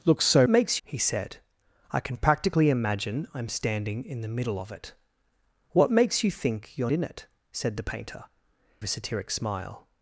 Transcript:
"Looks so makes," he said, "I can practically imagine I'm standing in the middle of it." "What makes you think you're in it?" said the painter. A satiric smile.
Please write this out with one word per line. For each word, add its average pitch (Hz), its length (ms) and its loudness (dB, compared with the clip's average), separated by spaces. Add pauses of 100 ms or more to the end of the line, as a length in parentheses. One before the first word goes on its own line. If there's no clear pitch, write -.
"Looks 165 220 4
so 139 220 6
makes," 226 340 2
he - 140 -12
said, - 460 -4 (480)
"I - 100 0
can - 160 -8
practically 156 540 4
imagine 113 640 -2
I'm 117 160 -6
standing 107 560 -4
in 127 160 -8
the 110 120 -6
middle 117 240 -2
of 95 140 -8
it." - 220 -14 (800)
"What 165 200 4
makes 226 320 4
you 208 80 2
think - 480 -6
you're 120 120 -2
in 160 140 0
it?" - 240 -12 (240)
said 113 240 -4
the 104 100 -6
painter. - 380 -10 (600)
A 101 40 -6
satiric - 440 -6
smile. 98 560 -6 (140)